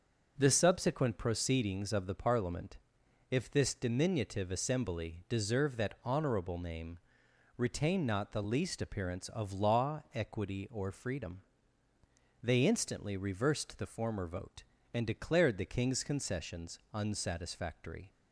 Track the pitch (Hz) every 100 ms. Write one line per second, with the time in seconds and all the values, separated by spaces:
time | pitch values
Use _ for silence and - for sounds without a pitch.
0 | _ _ _ - 135 - 170 180 - -
1 | 127 - 123 110 - 131 104 95 101 104
2 | 92 92 120 120 90 87 98 - _ _
3 | _ _ _ 127 - 143 127 - 123 117
4 | 175 170 107 107 90 92 - 127 104 85
5 | 82 82 - 120 101 123 147 117 101 -
6 | 120 139 151 107 90 87 87 82 82 87
7 | _ _ _ _ _ - 120 - 151 190
8 | 135 101 107 110 101 123 180 - 101 107
9 | 92 90 - - 98 95 104 117 135 151
10 | - - 101 - 98 98 98 110 98 -
11 | 123 139 90 92 _ _ _ _ _ _
12 | _ _ _ _ 113 123 151 233 - 101
13 | 98 98 98 92 135 143 - - 104 -
14 | 113 107 87 92 - - - _ _ 120
15 | 110 104 - 165 160 95 95 - 123 127
16 | - 143 - 87 - 85 - - _ 107
17 | 107 104 104 82 90 - 85 - - 80
18 | 90 _ _